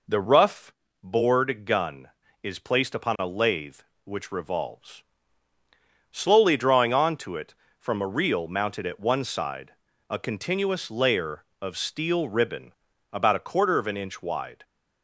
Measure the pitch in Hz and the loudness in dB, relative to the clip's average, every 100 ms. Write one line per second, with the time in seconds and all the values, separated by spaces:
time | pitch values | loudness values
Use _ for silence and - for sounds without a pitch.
0 | - 107 98 147 196 - - _ _ _ | 0 0 6 6 6 0 -20 _ _ _
1 | 92 113 120 127 131 110 104 104 85 67 | -2 2 4 2 0 -6 0 0 0 -8
2 | 65 _ _ _ 104 90 - 127 131 120 | -20 _ _ _ -10 -10 0 0 0 -4
3 | 117 104 92 95 113 87 73 - _ _ | -4 -2 -4 2 0 0 -6 -18 _ _
4 | - 101 - 92 85 87 67 57 - - | -10 -10 -6 -8 -4 -4 -4 -10 -20 -20
5 | _ _ _ _ _ _ _ _ _ _ | _ _ _ _ _ _ _ _ _ _
6 | _ - - 214 202 139 127 131 120 127 | _ -6 6 6 8 4 4 4 4 4
7 | 160 156 - 82 - _ _ _ - 107 | 2 -2 -8 -8 -10 _ _ _ -4 -2
8 | 98 113 180 95 82 95 104 101 90 85 | -2 0 0 0 -2 -2 -2 -2 -8 -4
9 | 104 131 123 - 73 67 67 _ _ _ | -2 0 -2 -4 -6 -8 -14 _ _ _
10 | _ 107 - 104 - 190 196 185 - 113 | _ -6 -4 -6 -4 -2 -2 -4 -6 0
11 | 131 101 80 76 _ _ 98 85 - - | 2 2 -2 -10 _ _ -8 -6 -8 -6
12 | 160 175 135 107 117 67 64 _ _ _ | -2 -2 -2 -2 -4 -4 -14 _ _ _
13 | _ 104 110 98 - 170 202 156 107 101 | _ 0 2 2 0 0 2 0 -2 -6
14 | 95 - 85 80 65 60 - _ _ _ | -8 -8 -6 -6 -8 -16 -20 _ _ _